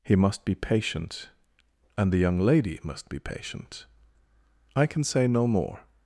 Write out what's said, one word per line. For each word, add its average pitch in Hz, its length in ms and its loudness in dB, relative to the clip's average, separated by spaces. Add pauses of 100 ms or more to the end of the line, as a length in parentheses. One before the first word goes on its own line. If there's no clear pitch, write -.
He 107 120 4
must 98 300 2
be 95 100 0
patient, - 720 -4 (680)
and 98 140 2
the 92 60 2
young 90 220 2
lady 104 440 2
must - 260 -12
be 73 100 -10
patient. - 680 -14 (880)
I 143 120 2
can 151 160 -2
say 127 240 2
no 120 200 2
more." 104 340 -2 (240)